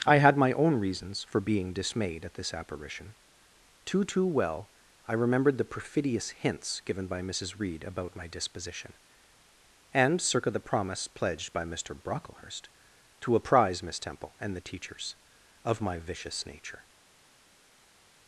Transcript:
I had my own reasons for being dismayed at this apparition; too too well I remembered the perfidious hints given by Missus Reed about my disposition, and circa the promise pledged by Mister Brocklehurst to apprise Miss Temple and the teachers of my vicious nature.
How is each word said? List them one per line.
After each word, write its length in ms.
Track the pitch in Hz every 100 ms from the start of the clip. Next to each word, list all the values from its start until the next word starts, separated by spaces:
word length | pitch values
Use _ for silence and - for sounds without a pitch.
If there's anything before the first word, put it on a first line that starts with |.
I 120 | - 147
had 180 | 156
my 160 | 139 131
own 240 | 131 160 131
reasons 480 | 98 90 92 101 -
for 100 | 110
being 340 | 101 104 90
dismayed 520 | 92 92 117 95 80
at 80 | 90
this 220 | - 92
apparition; 580 | 82 80 76 73 - 98 - - _ _ _ _ _
too 180 | - 190
too 220 | 196 190
well 460 | 185 139 87 80 101 _ _ _ -
I 40 |
remembered 440 | 113 120 127 139 123
the 80 | 113
perfidious 640 | - - 151 143 110 -
hints 500 | - 143 82 - -
given 280 | - 95 92
by 140 | 90
Missus 380 | 92 90 92 98
Reed 240 | 101 80
about 320 | 90 92 90 -
my 100 | 85
disposition, 680 | 87 - 95 87 - - - _ - _ _ _ _ _ _ _
and 280 | 139 131 175
circa 300 | - 127 -
the 100 | 107
promise 460 | - 117 95 92 -
pledged 440 | - 104 80 -
by 140 | 87 85
Mister 280 | 82 -
Brocklehurst 760 | 73 - 127 - - - - - - - - - _
to 160 | - 113
apprise 480 | - 131 101 87
Miss 160 | 85 -
Temple 360 | - 71 - -
and 160 | 104 90
the 60 |
teachers 560 | - 90 - - - - _ - _ _ 117
of 160 | 113
my 180 | 104 85
vicious 460 | 80 87 82 - -
nature. 400 | - - - - _ _ _ _ _ _ _ _ _ _ _ _ _